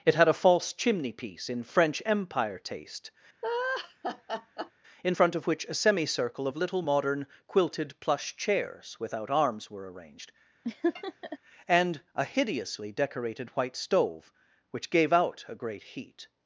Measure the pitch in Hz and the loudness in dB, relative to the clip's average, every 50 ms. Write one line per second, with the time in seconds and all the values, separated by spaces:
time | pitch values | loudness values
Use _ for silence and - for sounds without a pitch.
0 | _ 165 147 156 170 160 - - - 185 180 170 - - - - - 240 220 180 | _ 4 8 8 6 6 6 6 6 6 6 6 2 -4 -6 0 0 2 2 2
1 | 139 120 107 - - 104 87 - - - 123 120 117 - - 143 - 156 147 - | -2 -4 -6 -8 -10 -10 -10 -10 -8 -6 -6 -6 -6 2 4 4 4 4 2 -4
2 | - 220 214 208 190 180 - 127 117 107 98 - _ - 113 80 76 - - - | -2 0 0 0 -2 -4 -2 -2 -2 -2 -4 -10 _ -10 -10 -10 -10 -14 -16 -16
3 | _ - _ _ _ - _ _ - 453 466 480 494 523 523 427 - - _ _ | _ -18 _ _ _ -20 _ _ -6 -4 -4 -4 -4 -4 -4 -6 -8 -12 _ _
4 | - 269 - - _ - 220 - - _ _ - - - _ _ _ - - - | -10 -10 -10 -10 _ -10 -10 -10 -10 _ _ -14 -14 -14 _ _ _ -20 -20 -4
5 | - 185 180 - 185 170 175 165 151 175 160 160 - - 160 - - 214 208 170 | -2 -2 2 4 2 2 2 -2 -2 -2 -2 -2 -4 -8 -6 2 4 4 4 4
6 | 156 - - - 123 120 - - 135 135 131 156 180 175 190 185 170 147 143 143 | -2 -2 -2 -2 -4 -4 -4 -4 -6 -4 -2 -4 -4 -2 -2 -4 0 0 0 2
7 | 143 139 139 143 139 _ - _ _ _ - 196 180 151 - - 156 139 - _ | 2 0 -4 -4 -6 _ -14 _ _ _ 2 4 4 4 0 -6 -6 -6 -8 _
8 | - 156 147 139 - - - - - - 202 170 117 - 87 90 - - - _ | 0 0 0 0 -2 -10 -8 -4 0 0 2 0 0 -4 -8 -14 -16 -18 -10 _
9 | 113 107 - 113 107 104 135 156 151 127 110 107 - - 107 98 95 92 90 92 | -8 -6 -6 -8 -4 0 2 2 2 2 0 -4 -12 -12 -12 -12 -12 -12 -14 -14
10 | 85 76 73 - - - _ _ _ _ _ _ _ 240 - _ - 330 - - | -18 -18 -18 -18 -20 -20 _ _ _ _ _ _ _ -10 -8 _ -2 -2 -2 -2
11 | - 381 - _ - - 302 - _ _ - - - - 175 175 180 180 165 139 | -12 -12 -10 _ -14 -14 -14 -14 _ _ -20 -20 0 2 4 4 4 2 -2 -6
12 | _ _ _ - 139 - - 262 277 226 165 120 95 - - - 107 104 104 - | _ _ _ -4 -4 0 0 0 0 0 -2 -4 -4 -6 -8 -10 -10 -8 -2 -2
13 | 143 139 - 135 120 117 110 - 127 117 _ 139 127 131 - - - - 190 185 | -2 -2 -2 -4 -4 -4 -4 -6 -10 -6 _ -2 -2 -2 -4 -10 -2 2 2 4
14 | 135 92 82 80 - _ _ _ _ _ _ _ _ _ - 120 - - - 170 | 4 2 -2 -10 -18 _ _ _ _ _ _ _ _ _ -10 -10 -8 2 4 4
15 | 160 143 170 170 175 107 - - - - 113 - 123 113 104 95 - - - 135 | 4 6 4 4 4 2 -2 -10 -14 -16 -12 -8 -8 -8 -8 -8 -14 -14 -14 -14
16 | 104 90 _ - - _ _ _ _ | -14 -14 _ -20 -20 _ _ _ _